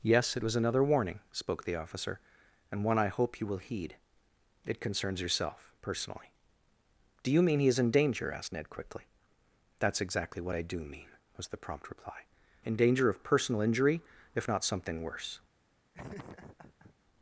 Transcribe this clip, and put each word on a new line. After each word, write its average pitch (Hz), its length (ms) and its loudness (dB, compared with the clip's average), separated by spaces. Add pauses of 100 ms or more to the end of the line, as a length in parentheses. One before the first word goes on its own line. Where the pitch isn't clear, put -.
"Yes, 113 320 4
it 123 60 -2
was 110 140 -2
another 117 280 2
warning," 120 360 2 (120)
spoke - 320 -6
the 87 120 -2
officer, 87 460 -6 (500)
"and 101 120 -4
one 110 140 2
I 107 100 4
hope 120 320 0
you 113 60 -4
will 101 140 -4
heed. 95 380 -8 (680)
It - 160 -4
concerns 95 400 -2
yourself, - 500 -4 (120)
personally." - 480 -8 (920)
"Do 127 100 0
you 160 120 6
mean 156 160 4
he 139 80 6
is 120 100 6
in 120 140 4
danger?" 123 400 2
asked - 240 -8
Ned 78 160 -8
quickly. - 380 -12 (760)
"That's - 200 0
exactly 90 400 -4
what 90 140 -4
I 85 100 -2
do 85 220 -6
mean," - 240 -14 (300)
was 110 100 -12
the - 80 -8
prompt - 320 -10
reply. - 360 -14 (380)
"In 113 140 -2
danger 123 320 6
of - 160 0
personal 123 380 2
injury, 131 420 2 (300)
if 117 160 -2
not 104 160 0
something 82 400 -2
worse." - 360 -8 (1800)